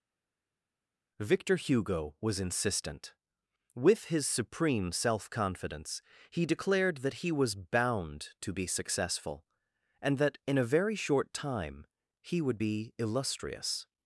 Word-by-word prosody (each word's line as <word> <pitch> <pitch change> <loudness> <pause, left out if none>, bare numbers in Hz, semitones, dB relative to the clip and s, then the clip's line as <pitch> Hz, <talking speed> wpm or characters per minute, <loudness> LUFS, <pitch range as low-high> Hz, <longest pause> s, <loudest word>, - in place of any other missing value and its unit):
Victor 185 - +3
Hugo 85 - 0
was 110 -3 -1
insistent. 90 -2 -1 0.6
With 210 - +6
his 160 -5 +1
supreme 120 - +1
self 110 +1 +1
confidence, 90 -7 -4 0.3
he 170 - +1
declared 185 0 +2
that 135 +1 -4
he 175 -2 0
was 135 -8 +2
bound 95 -7 -1
to - - -5
be 95 0 -3
successful, 75 -3 -1 0.6
and 140 0 +2
that 145 -1 +2
in 140 0 +3
a 130 - +5
very 180 - +3
short 145 -7 +1
time 75 - -5 0.3
he 175 -1 -2
would 125 -6 0
be 110 +2 -3
illustrious. 120 +4 -2
120 Hz, 125 wpm, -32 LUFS, 95-150 Hz, 0.6 s, With